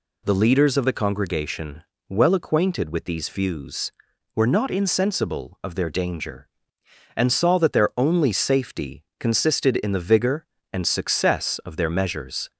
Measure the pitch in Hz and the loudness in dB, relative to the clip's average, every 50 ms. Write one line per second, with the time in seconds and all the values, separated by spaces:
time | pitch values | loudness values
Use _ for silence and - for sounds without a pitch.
0 | _ _ _ _ _ 101 101 95 107 117 131 131 147 143 123 139 120 131 - - | _ _ _ _ _ 0 2 4 4 4 6 6 4 4 2 0 0 0 -2 0
1 | 110 101 104 101 101 87 90 78 76 73 - - 80 76 71 76 _ _ _ _ | 0 0 0 0 -2 -2 -2 -4 -2 -4 -6 -8 -8 -10 -10 -14 _ _ _ _
2 | _ _ 95 98 123 160 190 175 - - 151 156 180 190 175 - 85 78 78 82 | _ _ 2 4 4 4 4 0 0 0 0 2 2 0 0 -2 -4 -2 -4 -6
3 | _ - 85 82 73 - - 98 98 95 87 76 69 71 - - - - _ _ | _ -4 -6 -4 -6 -6 -4 -2 -2 -2 -2 -4 -8 -10 -10 -8 -10 -10 _ _
4 | _ _ _ _ _ _ _ 113 110 117 147 208 254 262 - 196 202 185 - - | _ _ _ _ _ _ _ 0 2 2 2 2 0 0 -2 -2 -2 -2 0 0
5 | 190 208 196 - 117 85 80 71 65 73 - _ - 92 82 92 87 80 73 92 | 0 -2 0 -2 -4 -2 -4 -6 -6 -10 -12 _ -10 -6 -4 -2 -4 -2 -2 -2
6 | 90 90 87 78 - 80 65 65 - _ _ _ _ _ _ _ _ _ _ - | -2 -2 -4 -6 -8 -10 -10 -14 -18 _ _ _ _ _ _ _ _ _ _ -20
7 | _ _ _ - 123 127 - - - 170 180 175 165 151 - 113 107 - _ - | _ _ _ 0 0 0 0 2 2 2 4 4 2 4 4 4 2 2 _ 0
8 | 131 156 175 175 160 120 98 - - - 135 139 123 - - - 73 65 69 69 | 0 2 2 2 2 2 0 -2 0 0 0 0 0 -4 -8 -8 -8 -8 -10 -14
9 | _ _ _ _ - 117 117 - - 160 151 - - 135 113 - - 104 98 92 | _ _ _ _ -2 0 0 2 0 0 0 2 2 2 2 2 -2 0 -2 -2
10 | 85 90 110 110 113 123 139 160 _ _ _ _ _ _ - 92 90 - - - | 4 4 4 4 4 0 -4 -4 _ _ _ _ _ _ -6 -4 -2 -2 -2 -4
11 | - - - - - 180 113 80 - - - - _ - 80 82 85 80 82 92 | -4 -4 -2 0 2 0 0 0 -4 -6 -8 -8 _ -10 -4 -2 -2 0 0 0
12 | 95 90 - 78 65 65 - - - - _ | -2 -2 -4 -8 -10 -10 -10 -12 -12 -12 _